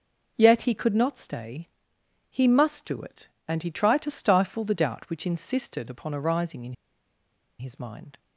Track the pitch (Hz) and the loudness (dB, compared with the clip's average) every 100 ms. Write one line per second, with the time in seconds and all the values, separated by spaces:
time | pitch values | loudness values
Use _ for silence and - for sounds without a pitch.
0 | _ _ _ - 220 233 - 226 233 208 | _ _ _ 6 8 8 2 0 0 2
1 | 254 - - 123 113 135 170 _ _ _ | 0 -2 -10 -8 -8 -12 -14 _ _ _
2 | _ _ _ - 254 247 302 - - 131 | _ _ _ 0 4 4 2 -2 -8 -8
3 | - - - _ - 165 170 - 208 285 | -8 -16 -20 _ -6 -4 -4 0 2 2
4 | 294 - - 185 196 - 208 202 143 113 | -2 -2 2 4 2 -4 -4 0 0 -2
5 | - 165 185 170 - 254 - - 117 127 | -10 -6 -4 -6 -4 -6 -4 -10 -10 -10
6 | 156 147 156 165 170 127 120 127 _ _ | -8 -4 0 0 -2 -6 -12 -12 _ _
7 | _ _ _ _ _ - 127 - 117 107 | _ _ _ _ _ -14 -12 -10 -10 -10
8 | 143 - _ | -16 -20 _